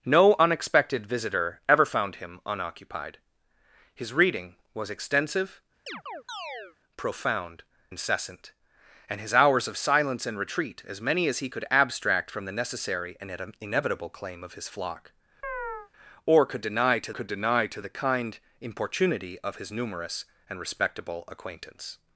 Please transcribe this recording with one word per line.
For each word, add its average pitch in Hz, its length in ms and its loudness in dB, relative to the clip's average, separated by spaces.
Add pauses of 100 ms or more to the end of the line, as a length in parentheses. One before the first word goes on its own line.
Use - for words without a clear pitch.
No 180 340 10
unexpected 151 640 4
visitor 98 640 -2
ever 147 160 8
found 101 320 0
him 90 300 -12
unoccupied: 87 720 -8 (760)
his 120 200 -10
reading 123 420 2 (180)
was 104 160 -6
extensive, 147 720 -2 (1400)
profound, 95 640 -4 (240)
incessant; - 640 -4 (580)
and 101 100 -4
his 107 140 -4
hours 131 320 8
of 107 100 -6
silence 143 520 2
and 110 100 -4
retreat 107 480 -4
as 98 160 -10
many 165 240 0
as 127 140 0
he 131 100 -4
could 147 220 -8
abstract 117 580 2
from 101 140 -6
the 95 80 -6
necessary 95 680 -4
and 92 400 -8
inevitable 104 500 -2
claim 90 340 -10
of 87 100 -16
his - 140 -12
flock, 90 420 -8 (1160)
or 156 200 6
could - 160 -6
deny 113 380 0
to 113 140 -10
could 110 160 -8
deny 107 400 0
to 104 140 -10
the 95 160 -12
kind 127 420 -2 (220)
importunity 107 800 -2
of 98 160 -6
his 101 160 -10
numerous 98 520 -6 (240)
and 92 120 -10
respectable 87 640 -4
acquaintance. - 720 -14 (180)